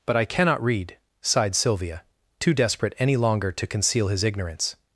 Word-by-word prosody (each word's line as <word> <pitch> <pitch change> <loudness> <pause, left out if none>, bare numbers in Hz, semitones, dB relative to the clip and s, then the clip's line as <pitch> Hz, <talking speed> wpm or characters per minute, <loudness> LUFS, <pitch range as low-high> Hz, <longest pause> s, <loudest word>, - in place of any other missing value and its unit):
'But 120 - +1
I 115 - +2
cannot 165 - +2
read,' 110 -7 -2 0.2
sighed 100 -3 +2
Sylvia, 90 -7 0 0.4
too 170 - +3
desperate 115 -6 0
any 135 +1 +2
longer 110 -5 0
to 90 - -6
conceal 105 +1 +1
his 100 0 -1
ignorance. 100 -7 -3
110 Hz, 170 wpm, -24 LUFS, 95-120 Hz, 0.4 s, too